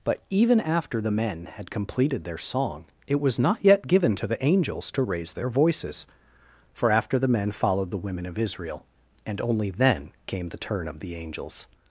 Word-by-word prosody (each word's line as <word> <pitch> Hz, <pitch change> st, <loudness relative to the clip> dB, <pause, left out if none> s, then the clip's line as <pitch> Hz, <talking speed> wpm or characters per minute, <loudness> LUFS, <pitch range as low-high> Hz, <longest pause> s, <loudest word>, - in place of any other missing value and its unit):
But -, -, -1 dB
even 230 Hz, +4 st, +5 dB
after 160 Hz, -, -1 dB
the 110 Hz, 0 st, -1 dB
men 105 Hz, -6 st, -2 dB
had -, -, -13 dB
completed 130 Hz, +6 st, -1 dB
their 85 Hz, -2 st, -7 dB
song, 90 Hz, -, -1 dB, 0.2 s
it 145 Hz, 0 st, +1 dB
was 135 Hz, -4 st, +3 dB
not 145 Hz, -, +2 dB
yet 200 Hz, 0 st, +6 dB
given 175 Hz, -, +4 dB
to -, -, 0 dB
the 115 Hz, +3 st, -3 dB
angels 175 Hz, +2 st, +2 dB
to 135 Hz, -, 0 dB
raise 85 Hz, -10 st, +1 dB
their 125 Hz, -, -4 dB
voices, 150 Hz, +6 st, +3 dB, 0.7 s
for 120 Hz, -, +1 dB
after 110 Hz, +4 st, +2 dB
the 130 Hz, +1 st, +1 dB
men 105 Hz, -4 st, +1 dB
followed 95 Hz, -2 st, -1 dB
the -, -, -3 dB
women 90 Hz, -2 st, -6 dB
of 90 Hz, +1 st, -9 dB
Israel, 110 Hz, -3 st, -2 dB, 0.4 s
and 105 Hz, -2 st, -6 dB
only 110 Hz, -4 st, -1 dB
then 130 Hz, +5 st, +2 dB, 0.2 s
came 90 Hz, -2 st, -5 dB
the -, -, -11 dB
turn 95 Hz, -7 st, -3 dB
of 75 Hz, 0 st, -9 dB
the 85 Hz, 0 st, -9 dB
angels. 80 Hz, -2 st, -6 dB
115 Hz, 195 wpm, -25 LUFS, 95-135 Hz, 0.7 s, yet